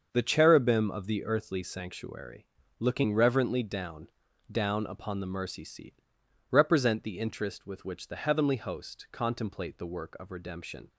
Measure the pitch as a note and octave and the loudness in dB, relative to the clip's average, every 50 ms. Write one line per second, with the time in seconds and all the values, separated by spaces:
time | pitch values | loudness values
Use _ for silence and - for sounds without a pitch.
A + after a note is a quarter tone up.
0 | _ _ _ A#2+ - - - D#3 D#3 E3 E3 D3 B2 A#2+ A#2 A2 A2 G#2 - G2+ | _ _ _ -2 0 2 4 6 8 8 8 8 6 4 4 4 2 0 -2 -4
1 | F#2 G2+ A2 G2 - - A2 A2 - - F#2+ F#2 F2+ - - F#2 F2+ F2+ - - | -4 -2 -2 -2 0 0 -2 -2 -2 -2 -4 -4 -4 -4 -8 -8 -8 -8 -10 -10
2 | - - - - C2+ B1 B1 - _ _ _ _ _ _ _ _ A2+ B2 A#2+ - | -10 -10 -10 -10 -12 -14 -16 -18 _ _ _ _ _ _ _ _ -2 0 2 2
3 | C#3 G#2+ G#2 G#2+ A#2 B2 A#2+ C3+ B2+ G2+ A#2 B2+ A#2 G2 G#2+ G2 F2+ F2 D#2+ D2+ | 2 2 6 6 6 6 6 4 2 2 0 -2 -2 -2 -4 -6 -4 -6 -8 -12
4 | - - _ _ _ _ _ _ _ - G2+ A2+ G#2 G2+ G#2 G#2+ G#2+ - G#2 - | -16 -18 _ _ _ _ _ _ _ -4 -2 0 0 2 0 0 -2 -4 -8 -8
5 | - A2 G2+ G2 G2 F#2 F#2 F#2+ F#2+ F#2 - - D#2 - - - - - _ _ | -6 -6 -4 -4 -4 -4 -4 -6 -6 -6 -8 -10 -12 -14 -14 -14 -16 -18 _ _
6 | _ _ _ _ _ _ _ _ _ _ - C#3 D#3 - E3+ D3 B2 A#2+ A2 A2 | _ _ _ _ _ _ _ _ _ _ 4 4 6 6 4 4 4 2 2 2
7 | - A2+ F#2+ F#2+ A2+ A2 - - G#2+ G2+ - - _ G2 G2 - - F#2+ F#2 - | -4 -8 -6 -4 -4 -4 -4 -4 -6 -6 -6 -8 _ -12 -12 -8 -8 -8 -8 -8
8 | - - F#2+ - - D3 D3+ D3+ D3 C#3 C#3 A2+ - A2 F2 D2 - - - - | -10 -12 -10 -4 0 0 2 2 2 2 0 0 -2 -6 -8 -8 -8 -14 -16 -18
9 | - _ - - A#2+ A#2 A#2+ - A#2 G2+ - - F2+ D#2 - _ F2+ E2+ F2 E2+ | -20 _ -6 -4 -2 -2 -2 -2 -6 -6 -4 -6 -8 -8 -6 _ -8 -8 -6 -8
10 | D#2+ E2 - - F#2+ F#2 F#2 F2 F2 F#2 E2+ E2+ E2+ - - B1+ A1+ A1+ _ | -8 -10 -12 -16 -12 -12 -12 -10 -10 -10 -10 -10 -10 -12 -12 -14 -14 -18 _